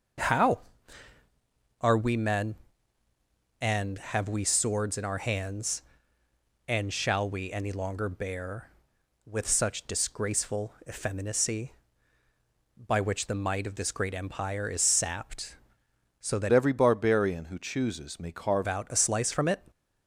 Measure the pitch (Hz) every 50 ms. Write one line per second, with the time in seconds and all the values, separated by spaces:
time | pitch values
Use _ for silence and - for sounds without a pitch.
0 | _ _ _ - - - 127 131 - 254 - - - - _ _ _ - - -
1 | - - - - _ _ _ _ _ _ _ _ _ _ _ _ - 117 113 113
2 | 110 120 120 113 110 107 104 101 104 110 107 - - - _ _ _ _ _ _
3 | _ _ _ _ _ _ _ _ _ _ _ _ 123 110 107 104 101 98 95 98
4 | - - - 107 104 104 107 107 98 - - - - 117 104 104 107 107 101 104
5 | 101 101 98 - - 120 107 95 95 95 98 104 110 - - - - - - _
6 | _ _ _ _ _ _ _ _ _ _ _ _ _ - 120 107 104 98 - -
7 | - 127 101 98 104 101 98 95 92 92 98 104 98 101 95 98 95 95 95 95
8 | 107 101 90 - 101 95 92 90 90 92 98 117 - - - _ _ _ _ _
9 | _ _ _ _ _ 117 104 110 101 - - - 117 104 - - - - 95 -
10 | - - _ - 107 104 104 - - - 107 104 104 110 - - - - - -
11 | - 104 98 95 98 104 110 - - - 113 107 120 - - _ _ _ _ _
12 | _ _ _ _ _ _ _ _ _ _ _ _ _ _ _ - 120 - 113 107
13 | 98 104 98 - - - 107 101 98 95 98 98 101 101 98 101 98 - - -
14 | 98 95 95 92 95 95 - - 98 95 101 101 104 104 92 87 - - - -
15 | - 85 85 101 - - - - - - - - _ _ _ _ _ _ _ _
16 | _ _ _ _ - - - 104 101 104 117 127 127 139 131 123 131 120 113 101
17 | 110 110 110 107 101 98 90 85 82 78 92 87 - - - 131 127 117 87 80
18 | 73 71 - - 82 85 82 - - 107 98 98 95 98 92 98 110 - 120 -
19 | - - 107 110 120 - - - 147 165 196 - - - _ _ _ _ _ _
20 | _